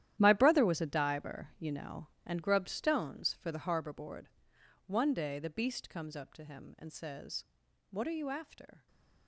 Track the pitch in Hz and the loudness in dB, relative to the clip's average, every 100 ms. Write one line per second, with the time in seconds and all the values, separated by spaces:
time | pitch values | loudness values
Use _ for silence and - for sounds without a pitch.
0 | _ - 202 208 277 320 208 160 151 156 | _ 6 6 10 8 8 6 2 0 0
1 | 147 143 - - 147 - 160 143 - 156 | 0 0 -4 -10 -12 -8 -6 -6 -8 -10
2 | 160 _ - 175 180 196 185 - - 285 | -12 _ -6 -4 2 2 2 -2 2 2
3 | 147 - - - 175 151 180 165 151 147 | 0 -4 -6 -4 -6 -4 -2 -2 -4 -10
4 | 151 - - _ _ _ - _ - 202 | -10 -10 -12 _ _ _ -20 _ -4 0
5 | 294 214 151 143 156 180 247 - - 180 | 2 0 -2 -4 -6 -4 -4 -4 -8 -8
6 | 156 151 135 - 151 139 139 - 160 - | -8 -8 -12 -14 -14 -14 -14 -14 -14 -10
7 | 156 139 - - - _ _ _ _ 196 | -10 -10 -10 -10 -12 _ _ _ _ -6
8 | 269 320 285 285 - - - 151 _ _ | -4 -4 -4 -6 -10 -20 -20 -20 _ _
9 | _ _ | _ _